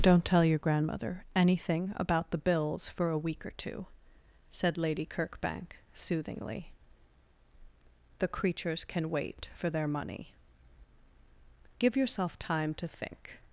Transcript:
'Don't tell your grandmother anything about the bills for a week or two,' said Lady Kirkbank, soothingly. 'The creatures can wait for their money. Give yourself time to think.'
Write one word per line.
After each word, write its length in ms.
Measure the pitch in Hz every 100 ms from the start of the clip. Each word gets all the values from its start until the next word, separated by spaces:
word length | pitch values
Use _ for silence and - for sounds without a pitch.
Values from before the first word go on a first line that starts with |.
'Don't 240 | 190 180
tell 180 | - 180
your 140 | 165 160
grandmother 680 | 160 151 156 - - 180 -
anything 580 | 185 180 180 - 165 190
about 360 | - 180 165 -
the 60 | 160
bills 480 | 180 165 151 160 -
for 240 | - 170
a 80 | 156
week 260 | 165 -
or 60 | -
two,' 340 | - - - 185 - - - - _ -
said 260 | - 175
Lady 300 | 170 160 156
Kirkbank, 720 | 156 - 165 - - 80 180 - _
soothingly. 800 | - - 160 151 - - 110 - - - - _ _ _ _ _ - - _ - _ _ -
'The 100 | 185
creatures 540 | - 185 - 175 160
can 280 | - 175 160
wait 400 | 160 - - - -
for 120 | 170
their 200 | 156 151
money. 480 | 147 - - - - - - - - - - - - - - - - - -
Give 180 | 240 269
yourself 420 | 262 - 175 -
time 340 | - 160 156
to 120 | 156 165
think.' 520 | - - - - - -